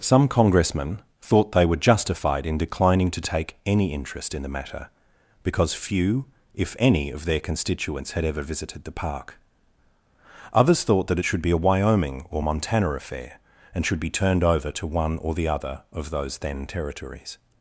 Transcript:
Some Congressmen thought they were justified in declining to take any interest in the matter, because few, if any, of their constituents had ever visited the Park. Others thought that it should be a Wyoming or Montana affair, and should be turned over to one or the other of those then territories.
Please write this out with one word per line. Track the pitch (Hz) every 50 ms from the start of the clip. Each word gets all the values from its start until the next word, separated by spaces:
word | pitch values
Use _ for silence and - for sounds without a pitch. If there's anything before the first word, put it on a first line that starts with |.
| -
Some | - 131 131 143
Congressmen | 131 - 123 113 104 90 90 82 - - 76 69 73 92 104 _ _ _ _
thought | - - 107 107 104 -
they | - 92 87
were | 85 85 76 - 123
justified | 113 104 - - 87 - - 78 69 71 69
in | 80 78
declining | 78 82 - - - 95 92 92 92 90 87
to | - -
take | 82 - - 80 82 - - _ _
any | 101 101 104 101 87 73
interest | 73 69 - - - - - -
in | 73
the | 69 69 69
matter, | 69 65 - - 67 65 - _ _ _ _ _ _ _ _ _ _ _
because | 92 - - 87 80 -
few, | - - - 104 92 87 95 113 131 135 - _ _ _ _ _
if | - 95 - - -
any, | 120 131 104 78 71 69
of | 62 73 76
their | 85 80 76
constituents | - - 80 76 - - 92 - - - 76 67 69 - -
had | 87 80
ever | 78 73 76
visited | 71 73 80 73 - - - 78 -
the | 80 -
Park. | - - 80 71 67 - - - _ _ _ _ _ _ _ _ _ _ _ _ _ _ _ _ _ _ - - - - - -
Others | 110 123 156 175 - -
thought | - 104 95 92
that | - 90
it | 85 87
should | - - 87
be | 80 85
a | 85
Wyoming | 82 82 95 95 95 101 107 110 101 80 69 67 65 - -
or | 80 78
Montana | 73 78 78 78 - - 117 110 101 80
affair, | 71 65 - - 69 64 62 60 - _ _ _ _ _ _ _ -
and | 92 82
should | - 101 80
be | 80 80
turned | - - 98 95 95 90 87
over | 85 85 78 71 73
to | - - -
one | 78 80 85 80 78 82
or | - - 80
the | 80 87 82 78
other | 76 73 - 67 69 69 _ _
of | - 85 73 73
those | 78 73 69 67 -
then | - - 73 69 69 69
territories. | 69 - 90 78 73 71 - - 65 65 71 _ - - _ _ _ _ _